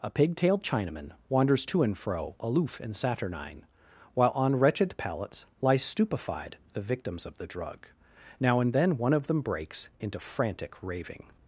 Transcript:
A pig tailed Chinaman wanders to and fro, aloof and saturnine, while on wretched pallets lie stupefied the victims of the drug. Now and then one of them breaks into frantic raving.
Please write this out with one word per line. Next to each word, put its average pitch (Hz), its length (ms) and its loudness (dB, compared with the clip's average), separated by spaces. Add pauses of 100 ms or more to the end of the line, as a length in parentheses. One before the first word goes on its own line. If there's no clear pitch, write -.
A 113 60 -4
pig 165 300 4
tailed 190 260 2
Chinaman 78 480 -2 (160)
wanders 135 400 4
to 175 160 2
and 104 140 0
fro, 80 420 -4
aloof 127 400 -2
and 107 160 -8
saturnine, 90 720 -4 (480)
while 123 180 4
on 135 240 2
wretched 151 420 4
pallets 87 480 -8 (160)
lie 131 140 6
stupefied 95 800 -2 (140)
the 107 100 -6
victims 101 440 -6
of 78 120 -12
the 90 100 -10
drug. - 400 -10 (520)
Now 123 220 4
and 123 100 2
then 151 260 2
one 120 160 2
of 147 140 0
them 160 140 0
breaks 80 480 -6 (100)
into 104 220 -6
frantic - 600 -4
raving. 90 500 -10 (160)